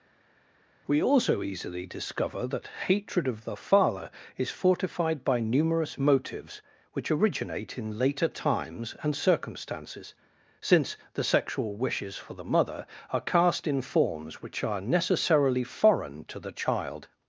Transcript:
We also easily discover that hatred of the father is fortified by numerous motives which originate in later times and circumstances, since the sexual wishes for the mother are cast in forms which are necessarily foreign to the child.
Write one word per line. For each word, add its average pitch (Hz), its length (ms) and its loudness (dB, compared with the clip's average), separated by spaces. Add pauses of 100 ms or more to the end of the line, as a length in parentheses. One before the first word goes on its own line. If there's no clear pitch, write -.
(880)
We 147 140 4
also 196 400 4
easily 92 460 -6
discover 98 600 -4
that 131 200 -6 (180)
hatred 185 420 0
of 113 180 -4
the 104 120 -4
father 113 540 2 (260)
is - 140 -2
fortified 175 760 0
by 127 140 4
numerous 151 580 2
motives 135 640 2 (320)
which - 160 -4
originate 131 720 0
in 107 180 -4
later 139 300 0
times 104 720 -2
and 151 140 0
circumstances, 95 1000 -4 (480)
since 160 340 4 (200)
the 135 80 -2
sexual 123 500 0
wishes 104 440 -4
for - 180 -12
the 92 100 -10
mother 101 400 0 (240)
are 123 120 -2
cast 175 460 2
in 139 140 0
forms 82 640 -2
which - 200 -6
are 107 160 -2
necessarily 139 840 2
foreign 85 640 2
to - 140 -12
the 92 120 -8
child. 80 580 -4 (200)